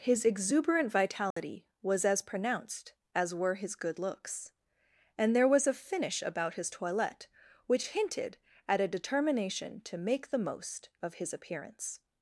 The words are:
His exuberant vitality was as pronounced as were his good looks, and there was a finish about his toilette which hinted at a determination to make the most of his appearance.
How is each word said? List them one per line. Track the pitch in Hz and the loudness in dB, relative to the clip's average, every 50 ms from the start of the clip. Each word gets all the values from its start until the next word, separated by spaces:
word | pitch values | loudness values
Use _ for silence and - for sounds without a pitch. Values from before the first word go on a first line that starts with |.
His | - 254 247 220 - | 4 4 4 6 6
exuberant | 226 208 202 190 196 269 311 311 - 330 330 302 220 | 4 4 4 0 4 4 4 4 4 4 4 2 4
vitality | - 196 190 190 - - 208 190 - 170 151 147 107 - _ _ _ _ - | 4 4 4 4 2 -2 -2 -2 -2 -4 -8 -8 -10 -12 _ _ _ _ 0
was | 190 196 190 - | 0 2 4 4
as | 202 196 196 - | 4 2 2 0
pronounced | - - 190 196 240 247 175 - - - - - - _ _ _ _ _ | -4 -4 -2 0 0 -2 -2 -4 -8 -12 -12 -12 -18 _ _ _ _ _
as | 175 180 175 175 | 0 0 0 -2
were | 170 185 185 190 | 0 0 0 0
his | 196 202 180 - | -2 -4 -8 -6
good | _ - 170 160 | _ -4 -4 -4
looks, | - 180 190 - - - - - - - - _ _ _ _ _ _ _ _ _ _ _ _ _ | -2 -4 -4 -6 -8 -12 -12 -10 -10 -12 -16 _ _ _ _ _ _ _ _ _ _ _ _ _
and | - 220 220 226 | 0 2 4 6
there | 240 254 | 6 6
was | 269 277 277 277 | 8 6 6 6
a | 277 262 | 2 0
finish | - - - 381 370 233 - - - | -2 -6 -4 -2 -2 -2 -2 -4 -4
about | - 165 170 175 165 165 - | -4 -4 -2 -2 -4 -2 -4
his | - 170 - | -6 -8 -8
toilette | - - 185 175 180 214 208 - - _ - _ _ - - - - _ _ | -8 -6 -4 -2 0 0 -2 -2 -4 _ -20 _ _ -20 -20 -20 -20 _ _
which | - 202 202 - - - | 2 2 2 2 -2 -2
hinted | - 427 359 - - - - - _ _ _ _ - _ - | -2 -2 0 -2 -6 -6 -6 -8 _ _ _ _ -16 _ 0
at | 196 190 | 2 2
a | 196 | 2
determination | 185 196 185 - - 269 277 294 311 285 240 196 190 - - - - - - | 0 0 -6 -4 -2 0 2 2 2 2 0 0 -2 -4 -6 -8 -8 -10 -12
to | _ - - 170 | _ -10 -8 -4
make | 175 208 254 269 - - | -2 -2 -2 -2 -2 -4
the | - 254 | -2 0
most | 196 151 - - - - - - - - _ _ | 0 -2 -4 -6 -10 -12 -12 -14 -16 -20 _ _
of | - 170 - | -8 -8 -6
his | - 180 - - | -6 -6 -6 -6
appearance. | 143 - - 175 147 139 107 - _ - - - - _ _ _ _ | -10 -10 -10 -10 -10 -10 -12 -12 _ -10 -10 -10 -12 _ _ _ _